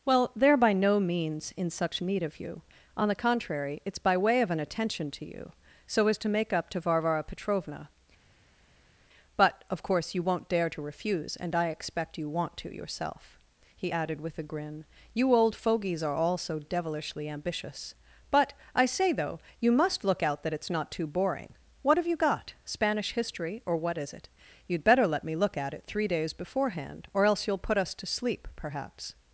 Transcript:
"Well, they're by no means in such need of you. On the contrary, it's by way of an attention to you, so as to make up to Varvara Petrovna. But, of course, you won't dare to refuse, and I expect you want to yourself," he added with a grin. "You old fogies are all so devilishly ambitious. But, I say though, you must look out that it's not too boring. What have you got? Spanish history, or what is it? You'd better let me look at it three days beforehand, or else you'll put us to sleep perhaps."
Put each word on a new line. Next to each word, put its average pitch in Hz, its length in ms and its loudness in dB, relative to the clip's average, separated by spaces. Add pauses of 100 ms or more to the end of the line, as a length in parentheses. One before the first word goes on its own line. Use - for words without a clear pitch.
"Well, 254 320 4
they're 277 220 6
by 233 160 6
no 202 260 4
means 170 560 0
in 180 140 -2
such - 320 -2
need 185 220 0
of 156 160 -6
you. - 240 -10 (340)
On 208 100 2
the 202 80 2
contrary, 151 720 -2
it's 190 140 -8
by 185 180 2
way 226 240 4
of 208 80 0
an 165 100 0
attention 156 520 -4
to - 140 -12
you, - 260 -14 (340)
so 214 220 2
as 214 120 2
to 220 100 -2
make 214 220 0
up 170 200 0
to 180 80 -4
Varvara 160 440 0
Petrovna. 156 640 -6 (1500)
But, - 320 4
of 175 140 -4
course, 180 320 0
you 180 80 0
won't 180 260 -2
dare 170 220 2
to 160 100 -10
refuse, 147 560 -4
and 170 180 -4
I 170 140 2
expect - 480 -8
you 151 140 -6
want 165 280 -4
to - 160 -12
yourself," - 640 -10 (380)
he 170 160 -4
added 156 300 -4
with 160 180 -8
a 156 40 -8
grin. 151 420 -10 (280)
"You 254 220 4
old 226 180 4
fogies 202 500 -2
are 147 120 0
all 170 220 2
so 156 240 -6
devilishly 151 680 -4
ambitious. - 680 -8 (360)
But, 277 220 4 (200)
I 254 120 4
say 370 260 2
though, 165 300 -2 (180)
you 233 140 4
must 311 320 2
look 190 180 2
out 147 200 0
that 156 100 0
it's - 180 -8
not 160 220 -4
too 165 140 -4
boring. 175 480 -2 (280)
What 294 140 6
have 349 100 0
you 339 100 0
got? 269 380 0 (100)
Spanish 214 500 -2
history, 196 520 -4
or 170 100 0
what 165 200 -2
is 143 160 -6
it? - 160 -18 (400)
You'd 170 160 -2
better 233 240 8
let 151 160 0
me 160 100 -2
look 190 220 0
at 139 180 -4
it - 120 -14
three 208 200 -2
days 160 260 0
beforehand, 165 800 -4
or 202 120 4
else 208 240 2
you'll 196 100 0
put 208 200 0
us 185 160 -2
to - 120 -12
sleep - 480 -4
perhaps." - 640 -10 (160)